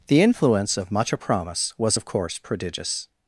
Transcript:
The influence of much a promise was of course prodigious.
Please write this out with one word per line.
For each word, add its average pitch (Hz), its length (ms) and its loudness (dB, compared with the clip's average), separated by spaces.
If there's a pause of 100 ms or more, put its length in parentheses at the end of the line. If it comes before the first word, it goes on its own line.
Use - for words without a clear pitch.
The 147 140 6
influence 123 560 4
of 95 140 -6
much 107 220 0
a - 40 -2
promise 87 600 -4
was 110 200 0
of - 100 -4
course 90 340 -4
prodigious. - 720 -8 (180)